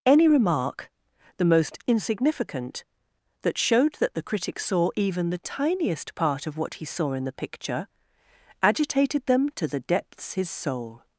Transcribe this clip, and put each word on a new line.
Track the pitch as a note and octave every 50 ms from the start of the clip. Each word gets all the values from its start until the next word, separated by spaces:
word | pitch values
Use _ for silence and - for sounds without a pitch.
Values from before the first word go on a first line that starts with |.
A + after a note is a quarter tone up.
| _
Any | B3+ C#4+ D4+ E4
remark, | D#4+ D4+ C#4 A3 F3+ D#3+ C3 B2 C3+ - - - - _ _ _ _ _ _ _ - _
the | - F3+
most | E3+ E3 E3 D#3 - - - -
insignificant, | - A#3 A3 - - A3 - B3+ D4+ D4+ - B3 - - C3 B2 B2+ - - - _ _ _ _ _ _ _ _ _ _ _
that | - F3+ -
showed | - - - A3 A#3 C#4+ D4+ -
that | - - - _
the | E3 -
critic | - - F#3+ - - -
saw | - - - G3+ F3 E3+ F3+ -
even | G#3+ G3+ G3 F3 F3+ E3+ E3+
the | F3+ F3+
tiniest | _ - - - C#4 D#4 F#4 F#4+ F4 G#3+ E3 - - - _
part | - E3+ D3+ C#3 C#3 -
of | D#3+ D3
what | D#3 D#3 - -
he | - D#3
saw | - - - D#3+ C#3+ C3+
in | C3 C3
the | C3 -
picture, | - - - - - - - B2 C3+ G3 _ _ _ _ _ _ _ _ _ _ _ _ _ - _
agitated | - G3 G#3+ - D4+ - - C4+ C#4+ C4+ - C4 _
them | - B3+ C4 C#4 C#4+
to | _ - E3+ C#3
the | - C#3
depths | - - E3+ G3 - _ - - - -
his | - F#3 F#3 F3
soul. | - - - D3+ C3 B2 A#2+ A2+ A2+ A2+ _ _ _